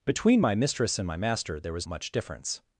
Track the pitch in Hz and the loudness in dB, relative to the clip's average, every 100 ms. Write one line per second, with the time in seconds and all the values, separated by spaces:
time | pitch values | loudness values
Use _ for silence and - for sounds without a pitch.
0 | - - 220 247 135 104 143 - 117 - | -2 2 6 6 6 4 0 0 -2 0
1 | 90 82 110 113 - 76 82 85 87 80 | -4 -2 -2 -2 -4 -6 -6 -6 -6 -8
2 | - 123 - 62 - - _ | -4 -6 -6 -10 -8 -10 _